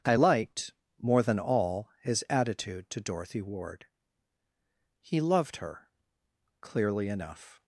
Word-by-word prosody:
I 120 -3 +5
liked, 115 -1 +4 0.3
more 120 +1 +5
than 115 -4 +1
all, 100 -3 +1
his 120 -3 +1
attitude 110 -8 -1
to 120 - -5
Dorothy 95 +2 -6
Ward. 95 -3 -10 1.1
He 165 - -1
loved 165 -2 +2
her, - - -11 0.7
clearly 105 -2 -1
enough. 95 -6 -8
110 Hz, 115 wpm, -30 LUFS, 95-120 Hz, 1.1 s, I